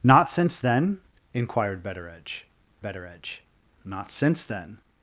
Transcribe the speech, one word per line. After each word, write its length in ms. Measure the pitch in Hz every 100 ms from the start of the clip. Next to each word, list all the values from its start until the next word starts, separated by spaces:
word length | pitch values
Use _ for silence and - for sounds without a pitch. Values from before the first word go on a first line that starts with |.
"Not 260 | 123 139 175
since 300 | - 175 -
then?" 400 | 127 123 180 190 _ _ _
inquired 480 | 120 117 - 104 95
Betteredge 640 | 95 90 85 82 78 - - _ _ _
Betteredge. 600 | 107 92 90 85 - - _ _ _ _
"Not 280 | 98 98 101
since 320 | - 143 160
then." 340 | - 101 85 104 _ _